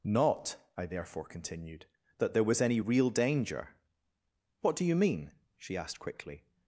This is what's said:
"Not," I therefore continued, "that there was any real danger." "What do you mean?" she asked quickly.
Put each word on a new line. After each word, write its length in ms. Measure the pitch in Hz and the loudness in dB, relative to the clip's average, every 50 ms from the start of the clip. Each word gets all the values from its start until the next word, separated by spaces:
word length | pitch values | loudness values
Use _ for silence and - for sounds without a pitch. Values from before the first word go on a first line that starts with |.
| - | -2
"Not," 540 | 104 104 117 147 151 - - - - - - _ _ _ | 2 2 4 4 4 2 0 -4 -10 -10 -10 _ _ _
I 80 | - 90 | -8 -6
therefore 400 | 82 92 87 85 - - 80 78 | -4 -4 -6 -6 -6 -8 -10 -10
continued, 600 | - - 87 82 - 85 85 82 80 80 78 - _ _ _ _ _ _ | -8 -12 -12 -10 -10 -10 -10 -10 -10 -12 -14 -18 _ _ _ _ _ _
"that 160 | - 117 95 - | -2 -2 2 2
there 100 | 110 107 | 2 4
was 180 | 107 117 - | 4 4 4
any 180 | 127 120 120 | 4 2 2
real 340 | 113 98 107 123 131 131 123 | 2 2 2 4 4 4 4
danger." 680 | 107 120 120 131 151 143 113 - 76 58 - - _ _ _ _ _ _ _ _ _ _ _ _ _ _ _ _ _ _ | 4 2 2 2 2 0 0 -2 -6 -8 -8 -10 _ _ _ _ _ _ _ _ _ _ _ _ _ _ _ _ _ _
"What 160 | - 185 156 | -2 0 0
do 80 | - 180 | 2 0
you 100 | 170 165 | 2 4
mean?" 380 | 175 202 190 117 80 73 71 - _ _ _ _ | 4 4 2 2 -2 -6 -12 -18 _ _ _ _
she 200 | _ - - 92 | _ -10 -6 -6
asked 220 | 90 80 - - - | -6 -6 -8 -12 -10
quickly. 460 | - - - - - 73 71 - _ _ _ _ _ | -10 -10 -10 -10 -14 -14 -16 -16 _ _ _ _ _